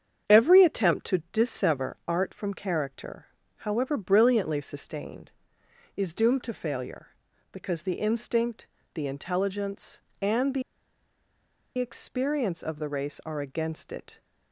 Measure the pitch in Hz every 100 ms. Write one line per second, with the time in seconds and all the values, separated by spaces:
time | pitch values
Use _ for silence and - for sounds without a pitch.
0 | _ _ - 214 262 370 359 - 190 147
1 | - 175 - 214 240 - 175 139 131 -
2 | - 170 190 - 202 196 202 165 139 -
3 | - - - _ _ _ 214 214 254 277
4 | 185 196 240 240 160 151 - - - 151
5 | 143 - 151 _ _ _ _ _ _ -
6 | 185 - 226 262 - - 160 131 123 73
7 | - _ _ _ _ 196 - 170 - 175
8 | 214 226 - 233 240 220 - _ _ -
9 | 143 139 - 185 196 196 202 202 - -
10 | _ _ 202 226 269 262 - _ _ _
11 | _ _ _ _ _ _ _ 254 247 -
12 | - 247 269 302 220 170 - 151 151 143
13 | 143 - 156 151 143 160 160 160 - -
14 | - - _ _ _